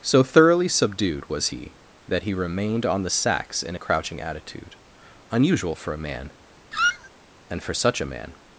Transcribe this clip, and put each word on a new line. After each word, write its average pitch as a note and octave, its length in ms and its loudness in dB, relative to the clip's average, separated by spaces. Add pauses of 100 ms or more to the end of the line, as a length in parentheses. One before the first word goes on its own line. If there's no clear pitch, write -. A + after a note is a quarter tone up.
So C3 220 4
thoroughly E3+ 440 6
subdued G2 600 -2
was D2+ 200 -4
he B1 280 -10 (320)
that F2+ 160 -2
he G2+ 100 -2
remained F#2+ 520 -2
on F#2+ 180 0
the F2 60 -4
sacks - 560 -2
in F2 100 -6
a F2 60 -8
crouching - 420 -2
attitude, - 560 -10 (560)
unusual A#2 420 2
for - 200 -6
a D#2 100 -8
man, C#2 300 -8 (1160)
and E2+ 140 -6
for D#2+ 100 -6
such - 280 0
a C#2+ 40 -2
man. B1 340 -12 (180)